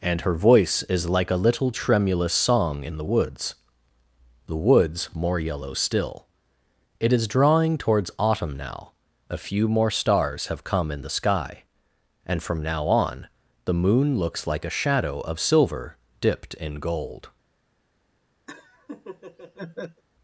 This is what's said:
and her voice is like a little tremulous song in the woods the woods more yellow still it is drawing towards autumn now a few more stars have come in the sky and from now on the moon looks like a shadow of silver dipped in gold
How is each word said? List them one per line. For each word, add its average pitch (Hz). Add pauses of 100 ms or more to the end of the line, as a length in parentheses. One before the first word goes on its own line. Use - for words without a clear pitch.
and 87
her 90
voice 98
is 85
like 92
a 92
little 117
tremulous 95
song 85
in 78
the 78
woods 82 (920)
the 82
woods 85
more 85
yellow 71
still - (760)
it 120
is 113
drawing 156
towards 107
autumn 90
now 58 (360)
a 87
few 104
more 110
stars 85
have -
come 82
in 71
the -
sky 95 (600)
and 90
from 82
now 78
on 92 (380)
the 90
moon 120
looks 85
like 76
a 82
shadow 113
of 82
silver 85 (240)
dipped -
in 78
gold 80 (3000)